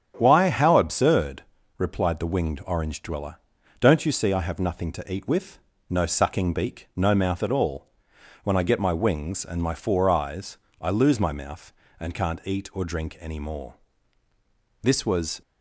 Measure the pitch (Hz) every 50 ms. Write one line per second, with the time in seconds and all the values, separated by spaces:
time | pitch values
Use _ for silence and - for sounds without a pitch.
0 | _ _ - - 113 127 143 170 190 180 107 - 143 160 170 123 87 78 - -
1 | 127 151 165 110 78 69 67 - - _ _ _ _ _ _ - 92 85 - -
2 | 98 87 82 80 90 82 90 92 82 80 76 71 - - 90 85 80 80 76 -
3 | - - 80 73 73 73 - _ _ _ _ _ _ _ _ _ - 127 160 160
4 | - 151 127 - - 101 95 92 82 90 - - 92 90 85 - 87 82 - -
5 | - - 92 95 - - 156 190 - - - - _ _ _ _ _ _ 92 90
6 | 87 85 - - 98 87 - 98 92 87 80 85 87 127 - - - _ _ 95
7 | 92 101 104 98 95 90 90 - 110 98 127 139 110 76 67 69 _ _ _ _
8 | _ _ _ _ - - - _ _ 101 98 92 90 87 117 95 101 92 85 82
9 | 104 110 82 76 73 82 98 - - - 87 87 85 82 82 - - 113 101 90
10 | 92 95 87 78 73 71 76 92 101 - - _ _ _ _ _ - 90 95 107
11 | 131 147 139 104 98 80 73 71 69 69 76 - - - _ _ _ _ _ _
12 | 82 82 82 - 98 82 82 80 - 95 98 98 95 - _ 98 92 82 87 82
13 | 80 80 - - 82 80 78 76 73 76 78 73 67 60 - _ _ _ _ _
14 | _ _ _ _ _ _ _ _ _ _ _ _ _ _ _ _ - 117 139 -
15 | - 113 92 87 82 76 - - _ _ _ _